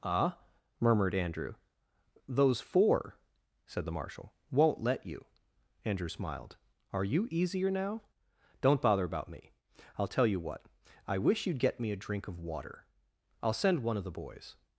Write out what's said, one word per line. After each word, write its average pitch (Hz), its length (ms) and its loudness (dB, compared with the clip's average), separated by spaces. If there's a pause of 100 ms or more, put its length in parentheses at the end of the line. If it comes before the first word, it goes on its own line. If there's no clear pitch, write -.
"Ah?" 101 360 2 (400)
murmured 107 340 4
Andrew. 85 420 -2 (720)
"Those 131 340 4
four," - 600 2 (480)
said - 180 -4
the 80 80 -4
marshal, - 400 -8 (180)
"won't 147 300 4
let 120 240 0
you." - 220 -8 (580)
Andrew 90 240 0
smiled. 71 500 -8 (360)
"Are 98 120 0
you 151 260 0
easier 180 400 -2
now?" 196 320 -4 (580)
"Don't 139 220 4
bother 98 220 4
about 85 240 -4
me. - 240 -16 (440)
I'll 101 100 0
tell 127 200 2
you 98 140 2
what 80 220 -8 (440)
I 98 120 0
wish 170 280 2
you'd 151 120 -2
get 123 200 2
me 110 120 -2
a 101 60 -2
drink 101 300 -4
of 87 120 -8
water." 80 480 -8 (560)
"I'll 113 100 2
send 175 300 2
one 113 140 0
of 92 80 -2
the 92 60 -4
boys." 71 460 -12 (220)